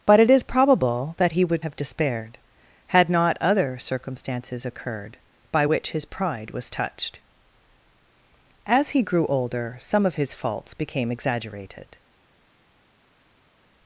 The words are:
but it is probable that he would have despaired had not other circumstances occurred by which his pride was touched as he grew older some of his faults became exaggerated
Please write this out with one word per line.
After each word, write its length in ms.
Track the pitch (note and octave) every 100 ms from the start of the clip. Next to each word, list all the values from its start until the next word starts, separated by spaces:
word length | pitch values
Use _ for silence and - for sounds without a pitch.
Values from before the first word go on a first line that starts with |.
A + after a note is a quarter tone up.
but 140 | - G#3+
it 120 | A3+
is 120 | C4
probable 720 | - B3 C#4 A#3 B2+ A#2+ C#3+ E3
that 160 | F3
he 120 | D#3+
would 200 | F3 E3
have 140 | D#3+
despaired 640 | - D3 - D3+ A#2 A2 - _ _ _ _ -
had 220 | F3+ E3+
not 280 | F3 E3+ -
other 400 | E3+ G#3 C#3 B2+
circumstances 880 | - C3 - C3 - B2 - B2
occurred 520 | B2 - B2+ A2 G#2 - _ _ _
by 140 | D#3
which 280 | D3 D#3 -
his 140 | D#3
pride 460 | - - F#3 A#2 A2
was 200 | B2 -
touched 500 | - B2 - - - _ _ _ _ _ _ _ _ _ _ _ _ _ _
as 260 | - B3 C#4+
he 120 | C#4
grew 240 | G3+ F3 D#3
older 500 | C3+ B2 B2 A#2 B2
some 280 | - G#3 G3
of 80 |
his 200 | D#3 C#3
faults 380 | - B2 G#2+ -
became 360 | - D3+ C#3+ A#2
exaggerated 880 | A#2+ C3+ A#2+ A2 G#2 G2 - - - _ _ _ _ _ _ _ _ _ _ _ _ _ _ _ _ _ _